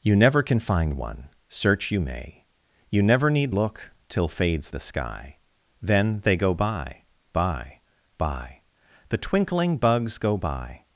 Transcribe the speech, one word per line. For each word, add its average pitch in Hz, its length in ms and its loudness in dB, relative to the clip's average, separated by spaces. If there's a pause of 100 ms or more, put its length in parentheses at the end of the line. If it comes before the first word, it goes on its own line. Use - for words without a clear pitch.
You 104 120 4
never 135 260 6
can 127 160 0
find 80 400 0
one, 57 320 -10 (180)
search - 440 0
you 101 100 0
may; 64 420 -8 (460)
You 101 140 2
never 131 260 4
need 143 240 0
look, 107 400 -4 (180)
till 85 200 0
fades 85 420 -2
the 76 100 -8
sky 62 580 -8 (440)
Then 104 420 2
they 95 140 2
go 95 160 0
by. 101 500 -6 (300)
By, 76 460 -2 (400)
By 67 420 -6 (480)
The 117 80 -2
twinkling 175 600 0
bugs 117 400 0
go 107 180 0
by. 65 460 -6 (120)